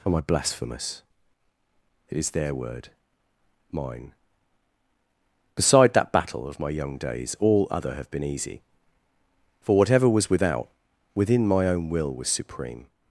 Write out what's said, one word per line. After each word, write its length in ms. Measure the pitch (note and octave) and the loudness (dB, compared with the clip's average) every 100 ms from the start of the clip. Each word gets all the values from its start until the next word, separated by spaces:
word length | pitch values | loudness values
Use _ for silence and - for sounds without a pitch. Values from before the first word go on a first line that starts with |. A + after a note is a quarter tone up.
Am 100 | G2+ | 0
I 60 | E2 | -2
blasphemous? 800 | D2 D#2 - - A#1+ A#1+ - - _ _ _ _ _ _ _ _ _ _ _ | 0 -2 -2 -8 -10 -10 -12 -14 _ _ _ _ _ _ _ _ _ _ _
It 80 | D2+ | -6
is 140 | D2+ | -4
their 240 | E2 D2 | -4 -4
word, 340 | C2 A#1+ A#1+ - _ _ _ _ _ _ _ _ | -6 -8 -12 -16 _ _ _ _ _ _ _ _
mine. 420 | D#2+ C2+ A#1+ C2 _ _ _ _ _ _ _ _ _ _ _ _ _ _ | -8 -8 -12 -18 _ _ _ _ _ _ _ _ _ _ _ _ _ _
Beside 380 | - - C3+ B2 | -2 6 6 8
that 180 | - - | 4 0
battle 360 | F2 - - C2+ | -2 -2 -12 -12
of 120 | C#2 | -8
my 100 | D2 | -8
young 280 | D2+ C#2 C2+ | -6 -8 -8
days 380 | C#2+ A#1+ B1+ - | -8 -8 -10 0
all 280 | G#2+ G#2 G2 | 2 4 2
other 260 | E2+ D2+ | -4 -6
have 140 | C2+ - | -10 -8
been 140 | C#2+ | -6
easy, 380 | C#2+ C#2 - - _ _ _ _ _ _ _ _ _ _ | -6 -6 -10 -12 _ _ _ _ _ _ _ _ _ _
for 160 | - G2 | 2 4
whatever 320 | G2+ B2+ B2+ | 6 6 6
was 200 | A2 - | 4 2
without, 400 | F#2 F#2 B1 - _ _ _ _ | 2 2 -2 -8 _ _ _ _
within 340 | G2+ G2+ A#2+ G#2+ | -2 2 2 4
my 200 | F#2+ F#2 | 2 2
own 220 | F2+ D#2+ | 0 -2
Will 240 | E2 D2 | -2 -4
was 160 | B1+ B1+ | -6 -6
supreme. 580 | - - - B1 A#1+ B1+ _ _ | -6 -6 -12 -12 -12 -20 _ _